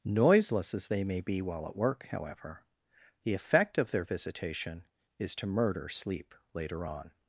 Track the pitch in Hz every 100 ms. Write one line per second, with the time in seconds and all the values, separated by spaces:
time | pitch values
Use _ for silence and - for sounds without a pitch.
0 | 107 104 135 208 208 107 - 101 - 101
1 | 98 92 92 95 92 82 78 98 120 135
2 | - 92 76 - - 78 _ _ _ _
3 | - _ 113 98 - 160 208 - 120 98
4 | 85 92 - - 85 78 - 82 - _
5 | _ _ 95 - 101 98 113 90 73 -
6 | 101 92 - - _ 82 78 82 87 73
7 | 71 _